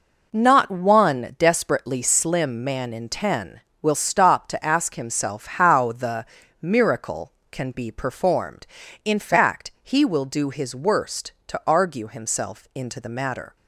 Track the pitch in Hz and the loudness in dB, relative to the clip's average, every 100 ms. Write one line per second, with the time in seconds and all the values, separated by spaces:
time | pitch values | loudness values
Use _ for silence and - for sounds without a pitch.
0 | _ _ _ 214 247 269 - 180 185 214 | _ _ _ 2 6 6 4 0 4 6
1 | 185 131 120 131 160 165 - 147 120 131 | 6 2 -6 2 4 4 0 -2 -2 -4
2 | 120 - 165 175 147 117 131 131 123 113 | 0 0 2 0 0 -4 -4 -4 -6 -8
3 | 117 - 208 139 85 - _ _ 151 143 | -10 -4 -2 -2 -4 -16 _ _ 0 0
4 | - - 180 139 - - 151 165 - - | -2 4 6 4 0 -6 -2 -2 -2 -8
5 | 117 - 107 104 - - 180 143 123 117 | -8 -6 -6 -8 -14 2 4 6 2 -2
6 | 123 113 - - _ _ 160 226 208 120 | -6 -6 -10 -20 _ _ 0 2 4 0
7 | - 80 82 _ _ - 131 127 113 - | -4 -10 -10 _ _ -8 -8 -6 -10 -6
8 | 131 - 185 143 87 57 - - - - | -8 -2 0 0 -2 -12 -20 -20 -20 -8
9 | 214 208 - 233 156 - - _ - 269 | -2 -2 0 2 2 0 -16 _ -2 2
10 | 294 156 135 147 143 135 127 127 170 190 | 2 0 -2 -4 -4 -4 -8 -4 0 0
11 | - - - _ - - - 160 185 135 | -2 -10 -12 _ -12 -6 0 2 0 -4
12 | 107 123 110 - 101 92 _ 139 127 127 | -12 -10 -6 -6 -6 -10 _ -10 -8 -8
13 | 117 120 135 113 - _ | -10 -6 -6 -6 -12 _